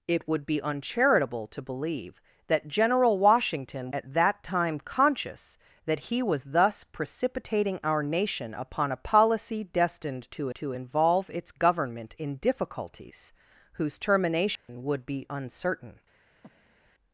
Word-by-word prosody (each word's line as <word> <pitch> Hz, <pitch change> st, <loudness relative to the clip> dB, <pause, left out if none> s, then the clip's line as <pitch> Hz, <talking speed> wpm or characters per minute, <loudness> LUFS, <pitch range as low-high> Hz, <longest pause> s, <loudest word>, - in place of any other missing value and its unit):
It 170 Hz, -2 st, 0 dB
would 155 Hz, -2 st, -1 dB
be 150 Hz, -1 st, -1 dB
uncharitable 140 Hz, -, +2 dB
to 145 Hz, -, -8 dB
believe, 135 Hz, +5 st, -6 dB, 0.3 s
that 155 Hz, -2 st, +1 dB
General 225 Hz, +5 st, +4 dB
Washington 160 Hz, -, +3 dB
at 140 Hz, -1 st, -7 dB
that 195 Hz, +6 st, +3 dB
time 170 Hz, -3 st, -1 dB
conscious 275 Hz, -, +1 dB, 0.3 s
that 155 Hz, -2 st, -1 dB
he 240 Hz, +7 st, -2 dB
was 155 Hz, -, -1 dB
thus 175 Hz, +9 st, +4 dB
precipitating 215 Hz, -7 st, -2 dB
our 155 Hz, 0 st, +1 dB
nation 150 Hz, -, -1 dB
upon 135 Hz, +4 st, -3 dB
a 130 Hz, -, -3 dB
policy 220 Hz, 0 st, +4 dB
destined 160 Hz, -, -1 dB
to 140 Hz, -3 st, -4 dB
to 145 Hz, -3 st, -6 dB
involve 155 Hz, +9 st, +2 dB
its 170 Hz, -, -5 dB
government 135 Hz, -10 st, 0 dB
in 145 Hz, -3 st, -6 dB
difficulties, 255 Hz, -, -4 dB, 0.4 s
whose 150 Hz, -4 st, -3 dB
termination 175 Hz, -9 st, +1 dB
would 140 Hz, -3 st, -3 dB
be 140 Hz, -2 st, -6 dB
uncertain. 140 Hz, -, -4 dB
160 Hz, 125 wpm, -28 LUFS, 140-200 Hz, 0.4 s, General